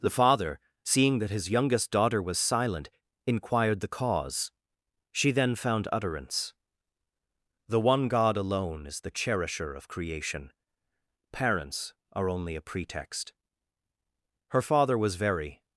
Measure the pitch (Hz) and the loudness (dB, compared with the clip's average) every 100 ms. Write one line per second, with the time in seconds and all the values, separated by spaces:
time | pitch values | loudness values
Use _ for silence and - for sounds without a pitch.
0 | 107 - 127 131 82 71 _ _ - 131 | 0 4 6 6 0 -6 _ _ 0 4
1 | 135 131 104 104 87 117 135 120 - 107 | 4 2 -2 -4 0 0 2 0 2 2
2 | 113 110 90 87 - 120 123 82 73 _ | 4 2 -2 -2 0 0 0 -2 -8 _
3 | _ _ - 117 - 117 113 101 101 - | _ _ -2 -2 0 2 2 2 -4 -4
4 | 127 87 67 - - _ _ _ _ _ | 0 0 -2 -6 -8 _ _ _ _ _
5 | _ - 143 131 127 117 123 110 98 113 | _ 0 2 2 2 0 0 0 0 -2
6 | 101 76 71 - - _ _ _ _ _ | -2 -6 -6 -6 -6 _ _ _ _ _
7 | _ _ _ _ _ _ - 113 113 135 | _ _ _ _ _ _ -2 2 4 4
8 | 127 120 113 104 95 98 92 78 71 - | 2 2 2 2 0 -2 -2 -6 -10 -10
9 | 98 - - 104 82 - 80 69 - - | -10 -6 -2 -2 -2 -4 -8 -8 -10 -8
10 | 85 78 - 76 71 _ _ _ _ _ | -6 -6 -6 -8 -12 _ _ _ _ _
11 | _ _ _ - 127 95 71 - - _ | _ _ _ -2 0 0 -2 -10 -10 _
12 | _ - 95 90 85 78 - 95 82 78 | _ -4 -2 -2 -4 -6 -6 -8 -6 -8
13 | 71 - - _ _ _ _ _ _ _ | -8 -10 -12 _ _ _ _ _ _ _
14 | _ _ _ _ _ 131 - 151 139 120 | _ _ _ _ _ 0 4 4 4 4
15 | 107 87 104 90 76 - _ | 2 2 0 0 -4 -12 _